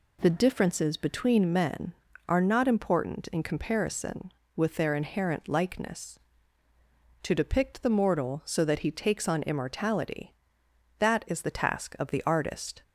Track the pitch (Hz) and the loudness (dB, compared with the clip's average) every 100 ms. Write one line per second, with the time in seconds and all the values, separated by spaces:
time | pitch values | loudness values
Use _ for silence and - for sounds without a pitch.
0 | _ _ 180 170 254 - 185 - 156 156 | _ _ 2 6 4 4 0 2 -2 0
1 | 151 - 247 233 175 175 165 - 175 - | -4 0 4 4 4 2 0 -4 -10 -12
2 | _ - - 175 185 226 262 220 - 175 | _ -20 0 2 4 4 4 2 2 0
3 | - - - 165 - 151 - 226 180 - | 0 -6 -4 -4 -2 -4 -2 -2 -2 -4
4 | - - 185 _ _ - 160 - 156 147 | -8 -8 -14 _ _ -2 0 2 0 0
5 | 151 - 185 151 - 151 185 - - - | -2 -2 -2 -2 -2 -2 -2 -4 -10 -10
6 | - - _ _ _ _ _ _ _ _ | -16 -20 _ _ _ _ _ _ _ _
7 | _ _ - 160 - 262 262 - 247 214 | _ _ -2 0 2 2 0 -2 0 2
8 | 196 160 127 143 - - 156 147 147 - | 2 2 -2 -6 -4 0 2 2 -2 -2
9 | 214 214 - 160 - 147 127 - 208 202 | -2 -2 -2 -2 -2 -4 -4 -4 -2 -2
10 | - - - _ _ _ _ _ _ _ | -4 -8 -14 _ _ _ _ _ _ _
11 | 214 226 - 170 151 - - - - - | 2 2 -2 -4 -4 -2 -2 -2 -8 -6
12 | 143 143 - 160 135 - - - _ | -4 -2 0 0 -2 -6 -12 -14 _